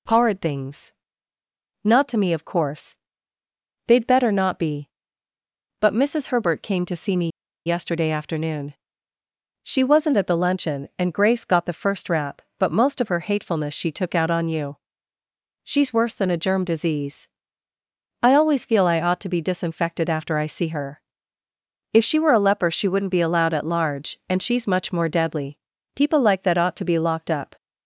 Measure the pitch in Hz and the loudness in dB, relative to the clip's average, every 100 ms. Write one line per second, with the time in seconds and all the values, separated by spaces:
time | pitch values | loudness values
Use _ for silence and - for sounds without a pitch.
0 | - 226 240 190 160 139 131 147 - _ | 2 2 2 0 -4 -4 -8 -12 -20 _
1 | _ _ _ _ _ _ _ _ 208 240 | _ _ _ _ _ _ _ _ 2 2
2 | 294 226 185 160 - 175 147 151 - - | 2 0 0 -2 -2 -2 -2 -4 -12 -18
3 | _ _ _ _ _ _ _ _ - 240 | _ _ _ _ _ _ _ _ 2 2
4 | 233 254 240 196 190 180 160 147 147 _ | 4 2 4 2 0 -2 -4 -4 -10 _
5 | _ _ _ _ _ _ _ _ 214 220 | _ _ _ _ _ _ _ _ 0 2
6 | 285 311 - 247 190 156 - 185 175 175 | 0 -2 -2 -2 0 -4 -2 -4 -2 -4
7 | - 180 170 - _ _ 170 175 - 160 | -2 -2 -2 -6 _ _ -4 -4 -4 -2
8 | 160 156 151 160 160 151 143 - _ _ | 0 -2 -4 -4 -4 -6 -8 -14 _ _
9 | _ _ _ _ _ _ - - 262 302 | _ _ _ _ _ _ -4 -2 4 4
10 | 302 240 185 170 180 185 165 143 139 - | 4 0 2 0 0 0 -4 -4 -8 -4
11 | 180 180 208 240 - 175 - - 196 196 | -4 2 2 2 0 0 0 -4 -4 -4
12 | - 165 143 - _ _ 190 175 269 - | -2 -2 -2 -10 _ _ 0 2 0 0
13 | 208 175 - 208 - 160 147 - 165 - | -2 -2 -2 -4 -2 -4 -2 -2 -4 -4
14 | 180 175 165 170 165 160 147 139 _ _ | -2 0 0 0 0 -2 -4 -8 _ _
15 | _ _ _ _ _ _ - 277 277 226 | _ _ _ _ _ _ -2 0 2 2
16 | 233 - 185 170 190 190 170 165 170 147 | 0 0 -2 0 0 0 0 -2 -2 -2
17 | 143 - - _ _ _ _ _ _ _ | -4 -10 -18 _ _ _ _ _ _ _
18 | _ _ 240 277 311 277 - 220 180 165 | _ _ 4 4 4 0 2 2 4 2
19 | 170 180 180 175 160 180 165 - 170 - | 0 -2 -2 -2 -2 -2 -4 -2 -4 -2
20 | 165 160 - 151 151 - 165 156 139 143 | -2 -2 -2 -2 -2 -4 -4 -4 -6 -12
21 | _ _ _ _ _ _ _ _ _ 226 | _ _ _ _ _ _ _ _ _ 2
22 | - 311 320 226 202 202 170 - 196 190 | 2 2 4 4 4 2 0 0 0 0
23 | 196 175 165 170 165 160 160 170 160 143 | 0 0 2 2 0 0 -2 -2 -2 -4
24 | - - _ 185 - 240 208 185 - 170 | -10 -14 _ -2 0 -2 0 -2 -2 -2
25 | 165 165 165 151 139 - _ _ _ - | 0 0 -2 -4 -8 -12 _ _ _ -2
26 | 285 302 233 190 185 170 175 - 175 165 | 2 4 4 2 0 2 0 -2 0 0
27 | 165 160 - 151 - - _ _ | 0 -2 -2 -4 -4 -18 _ _